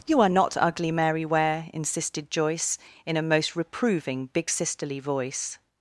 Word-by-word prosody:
"You 315 Hz, -5 st, +4 dB
are 205 Hz, -, +7 dB
not 190 Hz, 0 st, +3 dB
ugly, 165 Hz, -1 st, +1 dB
Mary 160 Hz, 0 st, +2 dB
Ware," 160 Hz, +1 st, +1 dB
insisted 155 Hz, -1 st, -3 dB
Joyce, 160 Hz, 0 st, +1 dB, 0.3 s
in 165 Hz, -1 st, -1 dB
a 155 Hz, -, +1 dB
most 155 Hz, +1 st, +2 dB
reproving 165 Hz, -, -1 dB
big 165 Hz, +5 st, -2 dB
sisterly 155 Hz, -4 st, -1 dB
voice. 135 Hz, -1 st, -3 dB
160 Hz, 155 wpm, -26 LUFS, 155-165 Hz, 0.3 s, are